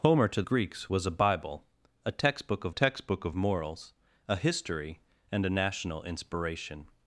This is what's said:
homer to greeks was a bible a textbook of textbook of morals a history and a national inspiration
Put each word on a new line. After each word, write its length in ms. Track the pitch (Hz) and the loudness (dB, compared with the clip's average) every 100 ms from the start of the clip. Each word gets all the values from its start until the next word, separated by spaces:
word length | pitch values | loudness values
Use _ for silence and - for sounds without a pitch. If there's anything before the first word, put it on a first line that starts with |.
homer 240 | 156 160 107 | 6 6 4
to 120 | - | 2
greeks 520 | 92 127 95 - - | 0 0 0 -6 -2
was 160 | 95 90 | 0 0
a 40 | |
bible 540 | 82 101 90 73 73 _ _ _ _ | 4 4 4 -2 -10 _ _ _ _
a 80 | 107 | -6
textbook 540 | - 143 - - 101 90 | 0 0 0 -4 -4 -4
of 100 | |
textbook 580 | - 135 - - 92 87 | 0 0 0 -4 -2 -2
of 100 | 87 | 0
morals 560 | 101 92 78 82 - _ _ _ - | 0 0 -4 -8 -16 _ _ _ -2
a 80 | 98 | 0
history 640 | 160 165 - 80 76 78 _ _ _ | 0 -2 -4 -4 -4 -12 _ _ _
and 140 | 104 | 0
a 60 | 95 | 2
national 520 | 95 95 95 90 80 | 2 0 -2 -6 -6
inspiration 840 | 85 82 - 85 85 82 - 76 76 _ | -6 -8 -6 -4 -2 -4 -10 -12 -16 _